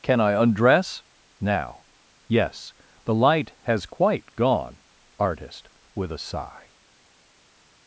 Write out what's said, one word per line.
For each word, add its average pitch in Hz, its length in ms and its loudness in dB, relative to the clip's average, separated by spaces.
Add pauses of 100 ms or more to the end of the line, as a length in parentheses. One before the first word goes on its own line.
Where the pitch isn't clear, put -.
"Can 127 180 0
I 104 120 4
undress 117 720 2 (360)
now?" 90 460 -4 (400)
"Yes. - 480 -2 (320)
The 113 80 -2
light 139 400 2 (100)
has 110 220 -2
quite - 500 -2
gone," 85 440 -2 (400)
artist 78 500 -6 (240)
with 92 180 -6
a 80 60 -8
sigh. - 520 -12 (1160)